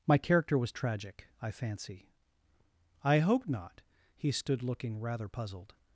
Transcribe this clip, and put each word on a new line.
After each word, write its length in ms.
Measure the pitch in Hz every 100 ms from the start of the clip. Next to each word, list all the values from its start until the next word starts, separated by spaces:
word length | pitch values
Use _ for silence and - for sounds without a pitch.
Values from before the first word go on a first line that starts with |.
| -
My 100 | 147
character 400 | - 175 - 143
was 140 | 120
tragic, 560 | - 123 107 98 - - _
I 100 | 110
fancy." 580 | - 117 101 - 95 - _ _ _ _ _ _ _ _ _
"I 160 | 139 151
hope 280 | 165 254 214
not." 340 | 117 85 - _ _ _
He 160 | _ 151
stood 320 | 123 - 131
looking 360 | 123 120 120 107
rather 280 | 117 117 104
puzzled..." 460 | - 107 95 92 _ _